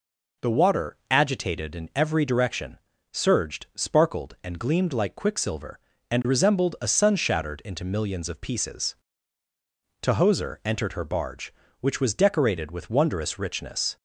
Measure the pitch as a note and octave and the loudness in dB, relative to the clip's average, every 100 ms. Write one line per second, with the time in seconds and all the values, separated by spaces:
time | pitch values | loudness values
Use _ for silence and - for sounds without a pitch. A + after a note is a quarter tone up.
0 | _ _ _ _ B2 A#2 F#3+ C#3+ D#2 - | _ _ _ _ 0 4 4 2 -4 -10
1 | _ C3+ C#3+ C3 G2+ E2 D#2+ E2+ D#2+ C3+ | _ 2 4 0 -2 -4 -4 -6 -6 -2
2 | D3+ D#3 C#3+ B2 B2 - C2+ A#1+ _ _ | 0 2 2 2 2 -2 -10 -12 _ _
3 | _ - F#3+ D#3+ D#2 - - - - D#3 | _ -2 2 2 2 -8 -14 -8 0 2
4 | D#3+ E2+ C#2 - F2+ F2 B2 E3+ F#3 B2+ | 2 0 -8 -10 -8 -4 0 0 0 0
5 | G2+ - G#3 - G#2+ D#2 D2+ - _ _ | -2 -2 -4 -2 -4 -4 -8 -14 _ _
6 | _ B2 B2 B2+ F#3+ F#3+ F3+ - A2+ - | _ 0 2 4 4 4 0 0 -2 2
7 | G#3 G3+ - F2 D#2 D2 - F2+ F2+ G#2 | 4 2 0 0 -2 -8 -8 -6 -2 -2
8 | G#2+ F#2 E2 E2 - A#2+ - - - - | -2 -4 -6 -8 -6 -4 -6 -6 -8 -8
9 | _ _ _ _ _ _ _ _ _ _ | _ _ _ _ _ _ _ _ _ _
10 | - G#2+ F#3+ D3+ C#2+ B1+ - A2+ G2 - | -2 4 4 2 -2 -4 -4 -2 -2 -4
11 | D#2 F2 C#2 - - _ _ _ C#3 - | -2 -2 -4 -8 -14 _ _ _ -4 0
12 | B2+ - G3 E3 B2+ E2+ D#2 E2+ - A#2 | -2 4 2 4 2 0 -4 -8 0 2
13 | D#3+ F#2 D#2 - F#2+ - C#2+ - - - | 2 0 -4 -4 -6 -6 -8 -4 -6 -6